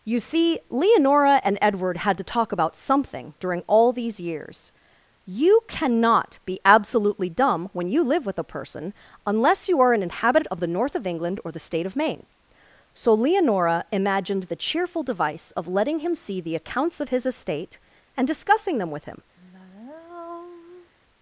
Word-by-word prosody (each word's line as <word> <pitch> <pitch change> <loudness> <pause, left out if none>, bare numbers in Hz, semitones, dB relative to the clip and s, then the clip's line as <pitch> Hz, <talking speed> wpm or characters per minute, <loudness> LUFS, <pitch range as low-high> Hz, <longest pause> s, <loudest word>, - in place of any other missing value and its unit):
You 235 +2 -2
see, 330 +7 +3
Leonora 285 - +5
and 200 0 0
Edward 185 -4 0
had 195 +2 0
to 195 - -7
talk 230 +2 -2
about 165 -5 -1
something 270 - -1
during 180 -1 -4
all 230 +4 +5
these 230 -4 -4
years. 170 -3 -7 0.6
You 330 - +4
cannot 230 - +1
be 185 0 -7
absolutely 205 -2 +4
dumb 180 -3 0
when 175 -1 -5
you 310 - +1
live 305 +3 -1
with 190 -3 -6
a - - -3
person 170 +4 -9 0.3
unless 270 - +3
you 350 -6 +2
are 250 -1 +6
an 225 - +1
inhabitant 235 - +1
of 185 -1 -8
the 170 0 -3
North 245 +9 -2
of - - -5
England 175 +3 -5
or 165 - -9
the 165 - -12
State 165 +2 -1
of 190 +7 -8
Maine. 310 +1 -3 0.7
So 230 - +3
Leonora 215 - +2
imagined 195 -1 -1
the 170 -2 -8
cheerful 340 - -3
device 165 - -2
of 175 - -8
letting 210 - -1
him 340 +1 -3
see 200 -10 +1
the 165 -2 -7
accounts 290 - -3
of 280 - -6
his 255 0 -1
estate 255 - -4 0.4
and 260 0 0
discussing 395 - +2
them 175 -7 -5
with 145 0 -11
him. - - -16
220 Hz, 170 wpm, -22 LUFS, 185-280 Hz, 0.7 s, are